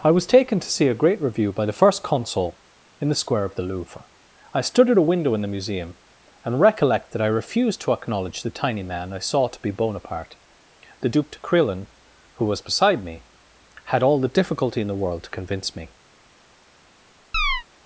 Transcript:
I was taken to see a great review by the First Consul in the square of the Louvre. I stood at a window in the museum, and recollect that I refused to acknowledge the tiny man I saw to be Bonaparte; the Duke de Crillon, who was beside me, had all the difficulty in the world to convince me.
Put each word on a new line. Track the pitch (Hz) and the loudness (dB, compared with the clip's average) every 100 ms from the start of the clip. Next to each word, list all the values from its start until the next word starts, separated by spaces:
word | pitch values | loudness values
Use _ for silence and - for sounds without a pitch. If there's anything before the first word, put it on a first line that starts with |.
I | 156 | 4
was | 175 | 2
taken | - 254 254 190 | 6 4 6 -2
to | - | -2
see | - 143 | 2 2
a | |
great | 117 156 196 | 4 2 4
review | 139 110 104 | -2 0 0
by | 98 107 | 0 -4
the | - | 4
First | 196 180 | 4 4
Consul | - 139 117 - 87 - _ _ _ _ | -2 -2 -2 -4 -4 -6 _ _ _ _
in | 147 | -2
the | 147 | -2
square | - 113 | 0 -2
of | 98 | -2
the | - | -4
Louvre. | 92 95 85 - - _ _ _ - | -6 -6 -8 -16 -20 _ _ _ -6
I | 139 | -6
stood | - - 247 | 0 4 6
at | 208 | 6
a | 156 | 4
window | 180 147 | 2 2
in | 107 | 0
the | 104 | -2
museum, | 101 95 98 85 87 _ _ _ _ - | -6 -6 -6 -8 -14 _ _ _ _ -6
and | 127 | 4
recollect | 208 214 139 110 - | 4 4 0 0 -2
that | - | -2
I | 110 | 0
refused | 110 - 233 247 - | 0 -2 -2 -2 -2
to | - | -2
acknowledge | 117 - 104 92 - | -2 -2 -4 -6 -8
the | 117 | -10
tiny | - 139 110 | -4 -4 -4
man | 92 87 90 | -6 -8 -8
I | 95 | -8
saw | - 147 127 | -2 0 -2
to | - | -2
be | 107 | -8
Bonaparte; | 98 113 98 - 80 80 - _ _ _ _ - - | -2 -4 -4 -8 -10 -10 -18 _ _ _ _ -20 -6
the | 123 | -2
Duke | 143 143 | 0 -2
de | - | -12
Crillon, | - 175 131 92 98 _ _ _ _ | 0 2 2 -2 -10 _ _ _ _
who | - | -4
was | 107 101 | -2 -2
beside | - - 202 160 | -4 2 2 2
me, | 90 82 - _ _ _ _ - - | -6 -14 -20 _ _ _ _ -20 -2
had | 127 | 2
all | 127 147 | 4 2
the | 131 | 2
difficulty | - 185 156 127 120 | 0 0 -2 -2 -2
in | 104 | -4
the | 98 | -2
world | 95 85 | -4 -4
to | - | -8
convince | - 92 98 - | -12 -6 -6 -6
me. | - 80 _ _ _ _ _ _ _ _ _ _ _ _ _ _ 1077 1077 1017 - _ | -12 -16 _ _ _ _ _ _ _ _ _ _ _ _ _ _ -4 -2 -2 -8 _